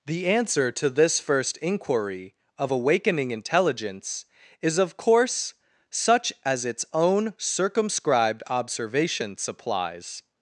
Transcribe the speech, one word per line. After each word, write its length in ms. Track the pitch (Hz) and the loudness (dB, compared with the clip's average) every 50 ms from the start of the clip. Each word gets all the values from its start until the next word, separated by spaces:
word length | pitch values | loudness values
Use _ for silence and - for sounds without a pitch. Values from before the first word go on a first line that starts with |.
| _ | _
The 220 | 143 160 175 185 | -6 -6 -2 0
answer 440 | 180 202 233 240 - - 147 135 123 | 2 2 2 2 0 0 0 0 0
to 200 | 117 - 151 143 | 0 0 -2 0
this 300 | 123 143 156 170 - - | 4 4 4 4 4 -2
first 380 | - - 143 135 123 - - | 0 2 0 2 2 -2 -6
inquiry 760 | - 156 170 202 196 - - 131 113 104 98 95 92 92 95 _ _ _ _ _ | -4 -4 -4 -4 -4 -2 0 0 0 0 -2 -6 -8 -12 -14 _ _ _ _ _
of 140 | - 139 131 | -6 -2 0
awakening 600 | 135 127 120 139 165 196 - 214 180 151 135 123 | 0 0 2 2 2 2 2 0 0 0 -2 -2
intelligence 960 | 117 110 - - 156 180 190 160 139 117 110 101 95 95 - - - - - _ _ _ - - - _ | -4 -6 -4 0 2 2 4 2 0 -2 -6 -8 -8 -8 -12 -10 -12 -12 -12 _ _ _ -20 -20 -14 _
is, 160 | - 160 160 175 | -2 0 2 2
of 180 | 190 170 - | 0 0 -2
course, 580 | - - 233 226 233 240 247 - - - - - _ _ _ _ _ _ _ | -2 2 4 4 4 4 2 -2 -6 -6 -8 -12 _ _ _ _ _ _ _
such 420 | - - - - 233 240 240 - - _ _ | -8 -2 2 4 4 4 2 -4 -8 _ _
as 200 | 139 135 123 120 | -2 -2 0 -2
its 220 | 123 113 - - _ | -4 -4 -6 -8 _
own 420 | - 160 165 180 190 202 220 220 - _ | 0 2 4 4 4 2 0 -2 -6 _
circumscribed 1040 | - - - - 185 202 - 226 214 208 - - - 156 135 120 113 110 110 110 - - | -8 -4 -2 0 -2 0 0 0 -2 0 -4 -2 2 2 4 4 4 2 0 -4 -6 -4
observation 920 | 127 123 123 127 - - 120 107 110 143 165 160 - - 120 104 95 - | -4 -4 -2 -4 -6 -8 -6 -2 0 0 0 0 -2 -4 -6 -8 -6 -8
supplies. 840 | - - 104 - - 120 104 92 90 85 87 87 87 - - - _ _ _ _ | -8 -8 -8 -8 -6 -4 -2 -2 -2 -4 -6 -12 -16 -16 -16 -18 _ _ _ _